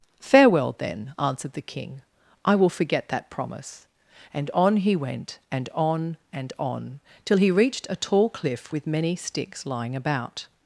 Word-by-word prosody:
'Farewell, 250 - +7
then,' 110 +6 -7
answered 140 0 -3
the - - -8
king; 135 - -12 0.4
'I 200 - +5
will 190 -3 +5
forget 165 -3 -2
that - - -5
promise,' - - -10 0.5
and 145 -1 -5
on 195 +4 +4
he 205 0 +3
went, 140 -7 -6
and 130 -3 -4
on, 160 0 -1
and 130 -2 -9
on, 60 - -7 0.2
till 205 - +4
he 195 0 +5
reached 225 +6 +2
a 190 - -4
tall 205 +5 +3
cliff 145 - -6
with 155 -1 -6
many 160 +3 -1
sticks 195 +2 -7
lying 125 -1 -6
about. 135 -2 -4
160 Hz, 165 wpm, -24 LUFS, 135-190 Hz, 0.5 s, Farewell